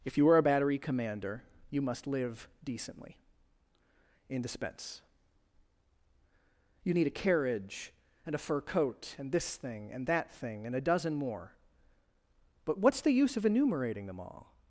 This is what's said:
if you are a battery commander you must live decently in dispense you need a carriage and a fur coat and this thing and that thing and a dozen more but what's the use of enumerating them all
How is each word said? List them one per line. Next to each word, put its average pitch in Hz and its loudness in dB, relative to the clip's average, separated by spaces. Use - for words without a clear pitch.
if - -2
you 147 8
are 165 10
a 160 6
battery 143 4
commander 113 -4
you 143 0
must 127 -4
live 127 -4
decently - -10
in 131 -2
dispense - -8
you 180 -2
need 170 4
a 139 0
carriage 127 0
and 160 -4
a 147 -2
fur 147 -2
coat - -2
and 139 -6
this 165 -2
thing 107 -10
and 127 -6
that 165 0
thing 110 -8
and 120 -6
a 131 0
dozen 165 2
more 113 -4
but 156 0
what's 214 4
the 302 4
use 254 4
of 208 -2
enumerating 151 2
them 92 -10
all - -16